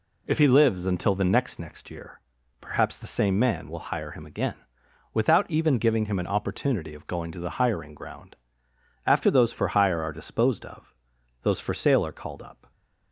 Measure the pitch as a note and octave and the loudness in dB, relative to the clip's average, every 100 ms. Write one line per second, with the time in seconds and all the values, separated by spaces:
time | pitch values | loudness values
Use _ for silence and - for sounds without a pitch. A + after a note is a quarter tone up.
0 | _ _ - A2 D3 C3 C#3+ F#2 F2+ F2+ | _ _ -4 2 6 8 6 2 0 2
1 | A2+ F#2+ F#2 A2+ B2+ - E2 - - - | 2 2 4 2 0 -10 -10 -12 -14 -14
2 | - - _ _ _ _ - - A2 - | -14 -20 _ _ _ _ -6 -2 -2 -2
3 | - - G2+ F#2+ B2 E2 E2+ D#2+ - E2+ | -6 0 2 2 0 -2 -6 -10 -6 -6
4 | D2+ D#2 D#2 G2+ B2+ - _ _ _ _ | -6 -10 -12 -6 -6 -6 _ _ _ _
5 | _ A2+ G#2+ E3+ - D#3+ D#3+ B2 A2+ A2 | _ -2 2 2 2 0 2 2 2 2
6 | G#2 F#2+ F2 G2+ G2 - C#3 A2 D#2 D2+ | 0 -2 0 -2 -2 -4 -2 -2 -4 -12
7 | - F2 E2+ E2+ E2+ - B2+ F#2 D#2 D2+ | -6 -4 -4 -6 -8 0 0 0 -6 -12
8 | D2 D2 F2+ - _ _ _ _ _ _ | -12 -12 -16 -20 _ _ _ _ _ _
9 | - C#3+ G3+ C#3 A#2 - F#2+ G2+ G2 E2+ | 0 2 4 4 2 0 0 4 2 2
10 | D#2+ D#2 - - B2+ A2+ - - _ _ | -2 -6 -6 0 0 0 -10 -16 _ _
11 | _ _ _ _ G#2+ F#2+ - F2+ D3 C3 | _ _ _ _ -2 0 -2 0 2 2
12 | D#2+ - - D2 A#1 - _ _ _ _ | 0 -6 -12 -12 -16 -20 _ _ _ _
13 | _ | _